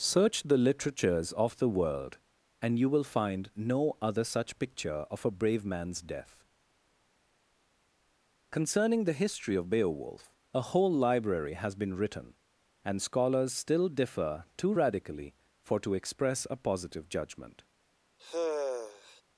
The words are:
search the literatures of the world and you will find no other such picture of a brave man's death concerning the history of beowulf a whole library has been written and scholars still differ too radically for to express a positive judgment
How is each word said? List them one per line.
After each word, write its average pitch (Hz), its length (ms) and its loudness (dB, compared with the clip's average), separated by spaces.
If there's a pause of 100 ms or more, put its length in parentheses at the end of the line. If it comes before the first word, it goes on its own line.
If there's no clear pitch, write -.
search - 380 4
the 143 160 4
literatures 120 760 2
of 113 260 0
the 127 100 4
world 76 480 0 (420)
and 117 200 0
you 131 100 4
will 143 140 2
find 98 520 -2
no 127 460 0
other 110 220 0
such - 340 -4
picture - 540 -6
of - 140 -8
a 120 60 2
brave 107 320 0
man's 90 380 -4
death 78 420 -12 (2000)
concerning 214 540 2
the 170 100 2
history 139 420 0
of 87 140 0
beowulf 82 640 0 (220)
a 131 60 2
whole 185 300 2
library 110 600 2
has 98 220 -4
been 98 180 -2
written 87 400 -4 (500)
and 98 160 -2
scholars 131 540 0
still 175 360 0
differ 92 560 -2 (120)
too 190 160 0
radically 95 640 0 (260)
for 104 200 0
to 98 140 0
express - 540 -2
a 131 60 -4
positive 90 540 -4
judgment 67 560 -8 (1700)